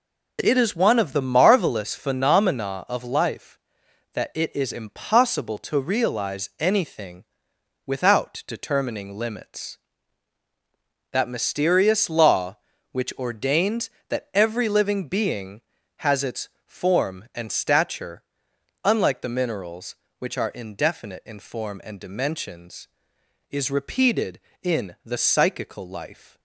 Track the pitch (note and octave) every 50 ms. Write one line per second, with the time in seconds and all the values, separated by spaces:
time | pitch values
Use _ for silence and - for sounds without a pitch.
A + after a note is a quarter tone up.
0 | _ _ _ _ _ _ _ - - G3+ B3+ B3+ A#3+ G#3 - E3 F3+ G3+ B3 A#3+
1 | G3 C#3+ B2 D3 C3 C3 B2 B2+ C#3 F#3 B3 B3 F#3 D3+ A#2+ A2 G#2 - - -
2 | - C#3+ C3 C3 C3 C#3 D#3 F#3+ G#3+ G3 C#3+ A#2+ G#2+ G2 F#2+ F#2+ - - B2 B2
3 | A#2+ A#2+ B2+ D3 F3 D#3 A2+ - - - - _ _ _ _ _ _ _ _ _
4 | _ _ _ B2+ A#2 - _ D#3+ E3 - _ D3 C3+ B2 - A#2 A2+ G#2+ _ -
5 | - - G#3+ A#3 B3+ - - D3+ B2 A#2 G#2+ G2+ - - D3+ C#3+ C3 D3+ G3+ A#3+
6 | A#3+ F#3 B2 G#2+ G2+ G2 G2 G2+ - - _ _ D3+ F3+ G#3 G3+ E3 - - -
7 | G2+ F2+ F2+ F2+ - _ _ _ _ _ _ _ _ _ _ _ _ - C3+ -
8 | - F#3+ G3+ C#3 - - - - - - A#2+ - - - D3 C#3 C3+ B2+ A2+ G#2
9 | G2 G2 G2+ G#2 A#2 A#2 G#2+ F#2 - _ - - - - - _ _ _ _ _
10 | _ _ _ _ _ _ _ _ _ _ _ _ _ _ _ _ _ _ _ _
11 | _ _ - C3 A#2+ A2 B2 A#2 - - - - D3 E3 F3+ F#3 G3+ G#3+ A3 G#3+
12 | - - D#3+ D#3+ D#3+ D3 A2+ F#2 F2+ F#2 G2 _ _ _ _ _ _ _ - B2+
13 | B2 - - - B2+ A#2+ A#2 G#2+ A#2+ C3 C#3+ E3 F3+ G3+ A3+ A#3 - - _ _
14 | _ _ - - _ _ - G3 G#3+ A3 A3 A#3+ A#3+ G#3+ G3+ G#3 G3+ F#3+ G3+ G3+
15 | F3 C3 G#3+ G#3 A3 F3 A#2+ G2+ F#2+ F#2+ G2+ A2 _ _ _ _ _ _ _ _
16 | - D3 C#3+ C3 C#3 C3 - - - _ _ _ _ _ _ - - F#3 F#3 D#3
17 | A#2 G2 F#2+ F#2 G2 - _ A#2+ A2+ G#2+ - - - - C#3+ D3+ F3 - - -
18 | F#2+ F2 E2 - _ _ _ _ _ _ _ _ _ _ _ _ - F#3+ A3+ A3
19 | F#3+ D3+ - - - A#2+ A#2+ B2+ B2+ A#2+ A2 G2 F#2 F2 E2+ F2+ - - - _
20 | _ _ _ _ B2 B2 - C3+ A#2 G#2+ - B2 A#2 A2 G2+ G2+ D3 D#3+ E3+ -
21 | - G#2 F#2+ E2+ _ A#2+ A2 G2+ - - - A#2 A2 G#2 G2+ F#2+ - G#2+ G#2 F#2
22 | G#2 F#2 F#2+ A2+ C3 D3 D#3+ - - A2 F2 E2+ F2 - - - - _ _ _
23 | _ _ _ _ _ _ _ _ _ _ - C#3+ C3+ - C#3 C#3+ - - - -
24 | C4 B3+ G3 C#3+ A2 F#2+ F2 - _ _ _ _ - F3+ E3+ C3+ G#2+ F2+ - _
25 | _ A#2 A#2+ A#2+ - - - D#3 D#3 F#3 - - A2 _ - G#2+ F#2+ F2+ F#2 F2
26 | D#2+ D#2+ G2 - - - _ _